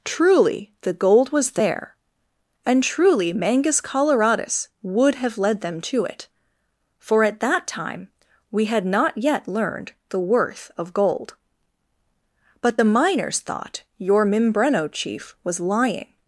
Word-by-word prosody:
Truly 375 - +3
the 185 - -3
gold 210 +8 +4
was 290 -3 +1
there. - - -2 0.7
And 255 +1 +3
truly 305 - +3
Mangus 275 +10 +2
Coloradus 265 -6 +1 0.2
would 245 +9 +2
have 250 -3 -5
led 200 +1 0
them 170 -1 -7
to 235 +7 -2
it, - - -11 0.7
for 220 0 +2
at 210 0 0
that 345 +10 0
time - - -8 0.4
we 215 +1 0
had 215 -3 -1
not 215 +11 +1
yet 285 +5 -1
learned 215 +2 -5 0.2
the 190 - -3
worth 220 +7 -1
of 170 +1 -8
gold. 200 -1 -1 1.3
But 240 -1 +1
the 235 - +3
miners 270 - +2
thought - - -9
your 205 +1 +2
Mimbreno 215 - +1
chief - - -8
was 175 0 -4
lying. 210 +8 -1
225 Hz, 135 wpm, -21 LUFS, 200-270 Hz, 1.3 s, gold